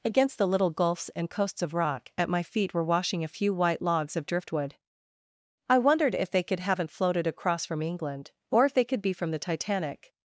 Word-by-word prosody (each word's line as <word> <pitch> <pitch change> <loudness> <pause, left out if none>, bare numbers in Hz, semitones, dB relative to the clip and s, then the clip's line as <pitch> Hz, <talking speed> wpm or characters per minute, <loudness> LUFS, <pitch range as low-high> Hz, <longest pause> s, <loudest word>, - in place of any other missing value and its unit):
Against 265 +4 +2
the 200 - +4
little 190 -1 +3
gulfs 170 +1 0
and 170 0 -5
coasts 200 0 -2
of 170 -2 -3
rock 150 -7 -1
at 175 -1 +1
my 175 0 +1
feet 195 +1 -2
were 170 -1 +1
washing 170 +1 +1
a 160 - -3
few 200 +6 -1
white 175 -2 +1
logs 165 -3 0
of 160 -3 -3
driftwood. 160 -5 -3 0.9
I 255 - +7
wondered 285 +2 +4
if 185 - -2
they 185 -2 +3
could 180 0 -3
haven't 180 -3 -1
floated 180 -2 0
across 170 0 -1
from 160 -2 -4
England, 155 -4 -5 0.2
or 235 +3 +6
if 280 0 +2
they 250 -2 +4
could 255 -4 -2
be 195 -1 +1
from 175 -3 -4
the 155 - -2
Titanic. 165 -1 -4
175 Hz, 215 wpm, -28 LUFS, 165-195 Hz, 0.9 s, I